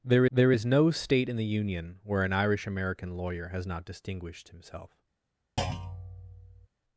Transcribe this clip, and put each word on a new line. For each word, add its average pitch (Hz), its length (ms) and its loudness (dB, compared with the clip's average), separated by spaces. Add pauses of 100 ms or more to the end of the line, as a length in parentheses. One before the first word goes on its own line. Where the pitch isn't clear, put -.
There 123 260 6
there 127 220 6
is 117 160 2
no 147 240 6
State 127 380 0
in 123 80 -6
the 110 80 -2
Union 95 580 -2
where 101 220 0
an 92 80 0
Irish 101 340 0
American 95 500 -6
lawyer 90 320 -6
has 92 160 -6
not 85 200 -8
distinguished 90 640 -12
himself. - 520 -18 (2000)